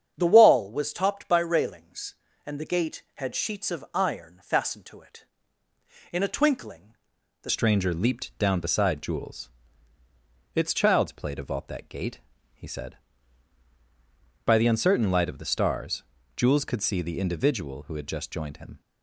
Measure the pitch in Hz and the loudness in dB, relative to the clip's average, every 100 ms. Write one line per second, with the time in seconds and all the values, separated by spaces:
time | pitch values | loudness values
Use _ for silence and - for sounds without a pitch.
0 | _ - 170 214 208 131 101 120 147 - | _ -2 8 10 10 8 0 -6 -6 -2
1 | 190 202 - 170 170 165 123 82 82 - | -2 -2 0 0 2 0 0 -6 _ -16
2 | - _ _ _ - 147 143 180 165 - | -16 _ _ _ -12 -10 -4 -2 -2 -8
3 | _ - 131 - - 208 - 160 135 180 | _ -8 -6 -6 -6 -6 -8 -8 -6 -2
4 | 185 101 82 90 _ 151 - 107 - 101 | -2 -4 -12 -20 _ 0 0 -10 -14 -18
5 | - - _ _ _ _ _ _ _ - | -20 -20 _ _ _ _ _ _ _ -20
6 | - 175 190 - 302 269 113 82 104 _ | -8 -4 -4 2 2 2 -6 -16 -20 _
7 | _ _ _ _ 127 - 113 104 92 85 | _ _ _ _ -6 0 2 4 2 2
8 | 113 120 - _ 98 92 - - 98 73 | 0 -2 -10 _ 0 0 0 0 0 0
9 | - 76 - - - _ _ _ _ _ | -4 -4 -6 -14 -20 _ _ _ _ _
10 | _ _ _ _ _ - 160 - 214 180 | _ _ _ _ _ -4 -4 0 2 2
11 | 98 - 78 69 69 71 - 69 - 71 | 0 -4 -8 -8 -6 -6 -6 -12 -10 -6
12 | 101 - _ _ _ _ 80 - 64 - | -6 -8 _ _ _ _ -12 -10 -10 -14
13 | _ _ _ _ _ _ _ _ _ _ | _ _ _ _ _ _ _ _ _ _
14 | _ _ _ _ - 113 117 113 175 180 | _ _ _ _ 2 4 4 2 2 2
15 | 104 90 80 69 78 - 95 58 62 - | 2 2 0 -4 -8 -2 0 -2 -6 -12
16 | _ _ _ - 123 143 - 110 - 92 | _ _ _ -2 2 2 -2 -4 -2 -4
17 | 82 80 95 85 139 117 73 67 - 76 | -4 -2 -2 0 0 -2 -8 -10 -8 -8
18 | 71 76 - 85 76 - 80 78 _ _ | -6 -8 -6 -8 -8 -10 -16 -16 _ _